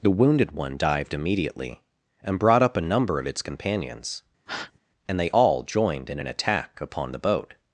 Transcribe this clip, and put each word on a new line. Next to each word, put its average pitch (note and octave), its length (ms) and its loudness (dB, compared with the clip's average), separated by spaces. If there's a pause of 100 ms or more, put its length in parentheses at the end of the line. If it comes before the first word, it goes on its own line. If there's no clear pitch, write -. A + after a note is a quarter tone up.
The G2+ 100 4
wounded B2+ 400 4
one C#2 280 -6
dived D2 340 0
immediately, D2+ 680 -4 (420)
and F#2+ 140 -2
brought A2+ 240 6
up B2 160 2
a E2+ 80 -2
number F#2 340 0
of C2 60 -6
its - 160 -6
companions; D2 800 -6 (840)
and F#2 120 -2
they F2 120 0
all F2 340 2
joined D#2 460 -2
in C#2+ 100 -6
an C2+ 120 -6
attack - 520 -4
upon C#2+ 300 -8
the C2 80 -10
boat. - 360 -2 (200)